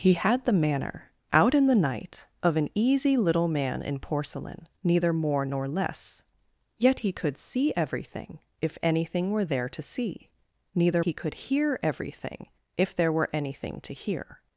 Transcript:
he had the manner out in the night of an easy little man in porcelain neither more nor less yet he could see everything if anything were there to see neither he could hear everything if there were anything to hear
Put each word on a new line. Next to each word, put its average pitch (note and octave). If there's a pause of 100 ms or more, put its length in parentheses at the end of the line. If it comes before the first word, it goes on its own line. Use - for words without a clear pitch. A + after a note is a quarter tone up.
he F#3
had A#3
the G3+
manner D3 (200)
out A3
in C#4
the A#3
night - (160)
of D#3+
an D3+
easy C4+
little E3+
man C3+
in C#3
porcelain - (160)
neither E3+
more D3+
nor C3+
less - (560)
yet B3+
he G3
could C#3+
see C#4
everything - (240)
if D#3
anything E3
were G#3+
there C3
to -
see - (460)
neither E3+
he E3+
could -
hear D4
everything - (280)
if F#3
there E3
were D#3+
anything -
to -
hear - (160)